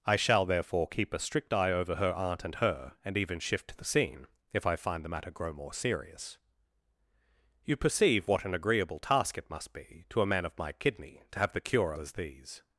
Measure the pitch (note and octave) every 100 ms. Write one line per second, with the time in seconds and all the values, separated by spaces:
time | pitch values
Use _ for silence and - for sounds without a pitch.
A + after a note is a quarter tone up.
0 | - G#2 - A2 F#2 F2+ - F2+ E2 -
1 | G#2 D#2 - D#3 - G#2 F#2 F2+ F2+ E2
2 | F#2+ F2 F#2 F2 E2+ - A2 C#2 C2 -
3 | G2 G2 F#2 E2+ - G#2 - - - D3
4 | G2 C2 C2 _ _ G#2 F2+ E2+ G2 E2
5 | D#2 D#2+ D#2+ - E2 D2 C#2+ - B2+ F2
6 | - - - - _ _ _ _ _ _
7 | _ _ _ _ _ _ - C#3+ D#3 -
8 | G3 G#2+ F2+ F#2+ G2 F2+ G2+ A2+ F2 D2+
9 | - C#3 - - - D#2 - D2+ - E2
10 | - A#2 G2 F#2+ F2 - D#2 - C#3+ G#2+
11 | D#2+ - _ G2 G2+ - - B2+ F2 D#2
12 | D2 - D#2+ C2 B1+ - _